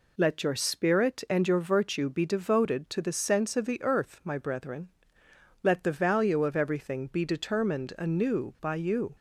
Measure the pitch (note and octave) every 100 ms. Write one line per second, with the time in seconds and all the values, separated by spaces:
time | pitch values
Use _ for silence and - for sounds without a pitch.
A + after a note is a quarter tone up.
0 | _ - E3 D#3 D3+ C3 - - E3 F3+
1 | B3 - - F#3 F#3 F3+ E3+ G3 G3+ -
2 | C#3 C3 E3+ G3 F3+ A3 A3+ C3 D#3 -
3 | F3 - - G3+ G#3+ B3 A3+ B3 - C4
4 | - - F3+ C#3+ C#3+ C3 C3+ C3 F3+ _
5 | _ _ _ - _ _ G3 F3+ F3 D3
6 | F3+ G#3+ A3 D#3 D3+ D3+ D3 D3+ - C3
7 | C3+ F3 E3 D#3+ - G#3+ A3 C#3+ C3 -
8 | E3+ E3 B3+ G3+ - - D#3 D#3+ E3+ A3+
9 | F#3 C#3+